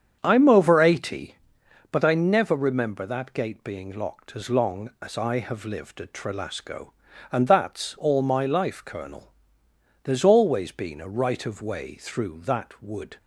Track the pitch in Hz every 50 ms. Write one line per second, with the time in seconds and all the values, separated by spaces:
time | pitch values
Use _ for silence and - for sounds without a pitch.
0 | _ _ _ _ - 165 208 254 294 294 233 196 170 165 170 156 160 170 170 131
1 | - - 78 67 67 - _ _ _ _ _ _ _ _ _ _ _ _ - 151
2 | - 156 160 165 170 185 202 220 220 - 170 139 139 139 131 127 120 110 101 92
3 | 95 98 123 127 127 - _ - 117 110 107 _ _ - 101 95 95 98 95 107
4 | 107 - - _ _ - - 110 104 - 120 127 120 98 90 95 107 120 _ _
5 | - - - - 113 117 120 127 104 - 117 104 101 110 104 87 73 - - -
6 | - - - - - 107 98 98 90 80 - - _ - 80 - - - _ _
7 | _ _ - - - - - 123 127 127 190 185 104 - _ - - - - -
8 | - 151 143 135 135 135 131 131 139 135 143 180 190 135 - - _ - - 85
9 | 71 - - - - _ _ _ _ _ _ _ _ _ _ _ _ _ _ _
10 | _ - 135 127 - 190 214 233 226 175 135 101 90 80 - - 98 85 73 73
11 | 82 95 101 117 127 127 123 - - 120 104 95 110 107 101 80 67 67 - -
12 | - - - - 113 90 80 82 90 127 127 113 - _ - _ 113 104 107 101
13 | - - - _ _